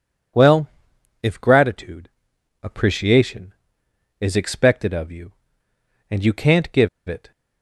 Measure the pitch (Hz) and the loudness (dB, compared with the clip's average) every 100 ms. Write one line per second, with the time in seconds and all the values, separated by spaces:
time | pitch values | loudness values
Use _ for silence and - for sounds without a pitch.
0 | _ _ _ 117 139 156 151 _ _ _ | _ _ _ 4 4 4 0 _ _ _
1 | _ _ 113 - - 131 131 104 - 87 | _ _ -8 -4 4 4 4 -4 -16 -20
2 | 87 _ _ _ _ _ 107 - 107 - | -20 _ _ _ _ _ -16 -2 -2 -2
3 | 95 123 123 - 92 _ _ _ _ _ | 2 2 2 -8 -20 _ _ _ _ _
4 | _ _ 98 98 95 - 127 - 101 87 | _ _ -4 -4 -6 0 0 0 -6 -8
5 | 85 85 90 _ _ _ _ _ _ _ | -10 -16 -20 _ _ _ _ _ _ _
6 | _ 104 107 110 147 170 156 - 110 _ | _ -4 -4 -2 0 0 0 0 -2 _
7 | - 82 _ _ _ _ | -12 -12 _ _ _ _